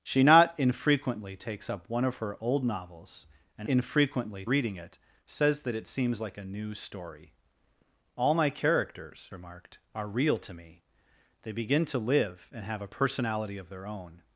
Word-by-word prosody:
She 130 - +3
not 165 +4 +10
infrequently 125 -6 +1
takes 105 +1 -8
up 85 -3 -7
one 120 +2 -1
of 130 -1 -1
her 105 -2 -6
old 130 +4 0
novels 90 -8 -6 0.3
and 105 - -8
infrequently 125 -6 +1
reading 120 -5 +1
it 85 -1 -14 0.3
says 150 0 +1
that 120 -3 -3
it 110 - -7
seems 120 -4 -1
like 105 -2 -7
a 100 - -10
new 105 +2 -7
story. 90 -4 -12 0.8
"All 125 +5 +3
my 160 -3 +3
characters," - - -2
remarked, 90 -1 -16 0.2
"are 105 -1 -5
real 125 +4 +1
to 95 - -12
me. 85 0 -19 0.6
They 110 - -8
begin 135 +9 +1
to 140 - -2
live 110 -7 0
and 110 - -10
have 105 0 -6
a 100 - -8
personality 110 -5 -2
of 95 -4 -12
their 95 0 -12
own. 90 -5 -11
110 Hz, 170 wpm, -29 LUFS, 100-130 Hz, 0.8 s, not